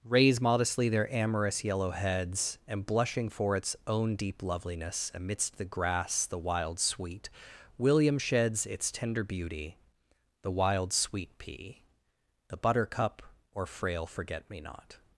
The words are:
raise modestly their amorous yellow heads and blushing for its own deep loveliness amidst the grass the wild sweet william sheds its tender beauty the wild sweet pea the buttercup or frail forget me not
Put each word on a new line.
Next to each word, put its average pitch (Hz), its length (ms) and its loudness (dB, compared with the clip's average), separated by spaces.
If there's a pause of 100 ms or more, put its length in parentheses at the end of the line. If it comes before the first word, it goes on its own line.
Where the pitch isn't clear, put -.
raise 123 380 6
modestly 120 480 4
their 107 240 2
amorous 110 500 0
yellow 95 280 0
heads 92 640 -2 (100)
and 101 180 -6
blushing 113 440 0
for 101 260 0
its - 200 -2 (100)
own 110 300 0
deep 98 260 -6
loveliness 87 720 -4
amidst 92 440 -4
the 101 80 -4
grass 87 600 0
the 90 140 -6
wild 85 400 -2
sweet 92 500 -4 (480)
william 143 400 6
sheds 117 500 2
its - 280 -6
tender 113 320 -2
beauty 85 520 -6 (680)
the 95 100 -4
wild 95 400 2
sweet - 440 -4
pea - 460 -14 (640)
the - 100 -10
buttercup 117 680 0 (280)
or 95 160 -4
frail 85 400 -4
forget 85 420 -8
me 90 120 -12
not - 380 -16 (180)